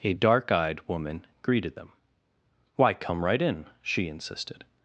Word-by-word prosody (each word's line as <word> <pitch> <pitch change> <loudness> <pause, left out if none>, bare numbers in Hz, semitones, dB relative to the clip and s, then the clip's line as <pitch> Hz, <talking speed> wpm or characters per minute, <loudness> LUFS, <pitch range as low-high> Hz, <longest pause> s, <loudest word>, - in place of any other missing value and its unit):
A 105 -3 +2
dark 115 +7 +4
eyed 80 -1 +2
woman 80 0 -6 0.2
greeted 125 -3 0
them. - - -17 0.8
"Why, - - +6
come 85 -1 -4
right 90 - +2
in," 150 - -1
she 85 - -1
insisted. 80 +1 -9
90 Hz, 150 wpm, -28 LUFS, 80-115 Hz, 0.8 s, Why